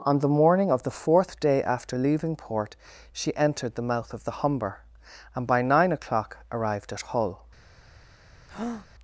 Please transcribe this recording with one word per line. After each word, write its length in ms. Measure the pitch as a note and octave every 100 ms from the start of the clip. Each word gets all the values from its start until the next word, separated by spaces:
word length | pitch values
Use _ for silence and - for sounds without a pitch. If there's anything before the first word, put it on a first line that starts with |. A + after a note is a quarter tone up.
On 140 | C#3+ C#3+
the 100 | C#3+
morning 440 | D3 D#3+ F3+ G3
of 100 | B2+
the 80 | C3
fourth 500 | - - E3+ F#3+ -
day 220 | D3+ C3+
after 340 | - B2 -
leaving 400 | B2+ C3+ D#3 E3
port 400 | D#3 - A2 G#2 - - - -
she 220 | - D#3 -
entered 380 | D3+ D3 B2
the 80 | A#2+
mouth 320 | A#2+ A#2+ -
of 80 | A#2
the 180 | - -
Humber, 380 | C#3+ C#3 G2+ - - - - - -
and 100 | C3
by 160 | B2 B2
nine 300 | B2 D3 F3+
o'clock 460 | D#3+ - A2+ G#2 - -
arrived 400 | A#2 A2 G#2 -
at 100 | G2+
Hull. 440 | - B2 G#2 - - - - - - - - - - - - - A#3 A3+ F#3 -